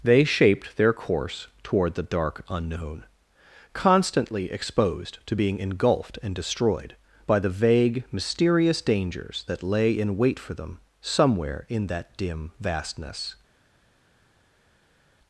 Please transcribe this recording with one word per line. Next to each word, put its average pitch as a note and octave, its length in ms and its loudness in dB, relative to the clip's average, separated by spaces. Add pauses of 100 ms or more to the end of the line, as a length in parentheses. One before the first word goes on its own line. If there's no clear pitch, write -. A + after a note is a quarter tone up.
They B2 200 8
shaped - 540 4
their A2 160 4
course - 540 -4 (140)
toward F2+ 320 0
the F2+ 100 -6
dark D#2+ 460 -2
unknown, E2 560 -6 (680)
constantly C3 760 2
exposed - 760 -2
to - 80 -2
being G2+ 260 0
engulfed G2 640 0
and F#2+ 140 -6
destroyed F#2 640 -2 (280)
by G#2 140 2
the G2 100 0
vague, A#2 600 2
mysterious E3 720 0
dangers F#2 640 -2
that F2+ 160 -6
lay G#2+ 340 2
in G#2 200 -2
wait B2+ 220 2
for - 140 -12
them D#2+ 280 -12 (200)
somewhere E2+ 680 0
in A2 180 -2
that E2+ 300 -8
dim D#2+ 420 -6
vastness. E2 800 -8 (1900)